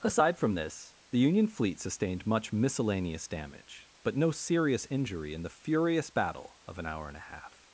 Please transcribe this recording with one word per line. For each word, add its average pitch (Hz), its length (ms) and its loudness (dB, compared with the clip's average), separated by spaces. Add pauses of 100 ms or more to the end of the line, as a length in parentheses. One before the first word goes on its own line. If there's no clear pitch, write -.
Aside 170 360 4
from 110 160 2
this, - 420 -6 (140)
the 123 80 4
Union 185 280 6
fleet 107 320 0
sustained 92 460 -4
much 110 260 0
miscellaneous 104 760 0
damage, - 640 -10 (100)
but 113 140 -2
no 160 160 2
serious 156 560 0
injury 95 480 -4
in 82 80 -6
the - 120 -8
furious 160 540 0
battle - 580 -4
of 87 140 -10
an 82 60 -8
hour 78 240 -6
and 71 80 -12
a - 120 -14
half. - 440 -18